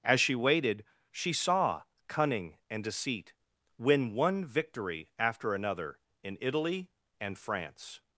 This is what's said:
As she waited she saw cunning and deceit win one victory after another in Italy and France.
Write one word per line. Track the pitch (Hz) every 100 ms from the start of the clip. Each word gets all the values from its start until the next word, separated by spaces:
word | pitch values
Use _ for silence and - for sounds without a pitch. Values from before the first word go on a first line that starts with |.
As | - 127
she | -
waited | 127 127 160 131 107 - _ _
she | - 180
saw | 160 - 185 151 78 - _ -
cunning | - 151 117 85 - _
and | 110
deceit | 107 - 143 110 - _ _ _ _ -
win | 117 143 123
one | 104 165 196
victory | 165 120 156 123 95 82 80 -
after | 117 110 113
another | 98 104 90 76 - _ _
in | 98 98
Italy | 131 151 160 185 180 _ _ _
and | 101 92
France. | - 101 76 - - - _